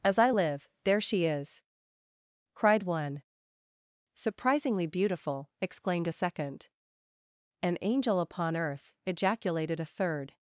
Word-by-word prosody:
"As 195 0 +4
I 235 +3 +8
live, 160 - +1 0.2
there 200 +2 +5
she 200 -4 +3
is!" 145 -2 -2 0.9
cried 215 -1 +5
one. 145 -5 -3 0.9
"Surprisingly 250 - +1
beautiful!" 155 -6 -2
exclaimed 180 -2 -2
a - - 0
second. 160 -5 -4 0.9
"An 175 -1 +1
angel 220 -1 +2
upon 170 -1 -2
earth!" 150 -4 -4
ejaculated 175 -3 0
a 165 - -3
third. 155 -5 -3
175 Hz, 115 wpm, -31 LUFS, 155-200 Hz, 0.9 s, I